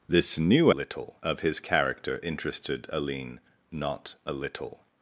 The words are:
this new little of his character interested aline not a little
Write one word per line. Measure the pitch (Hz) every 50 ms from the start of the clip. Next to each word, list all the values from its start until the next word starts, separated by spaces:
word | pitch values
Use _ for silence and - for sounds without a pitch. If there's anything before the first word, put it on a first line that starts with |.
| _
this | - 80 87 82 - -
new | 80 80 85 113 156 170 127
little | 92 69 - - - 76 - - - _ -
of | 82 76 -
his | - 80 76 -
character | - - 90 78 69 67 65 - - 73 67 -
interested | - 85 80 76 - 76 - - - - 69 62 - -
aline | - 78 73 69 69 67 65 62 62 62 _ _ _ _ _ _
not | 82 76 73 71 69 67 _ - - _ _
a | 73 73
little | 67 71 71 - - - 60 - _ _ _ _ _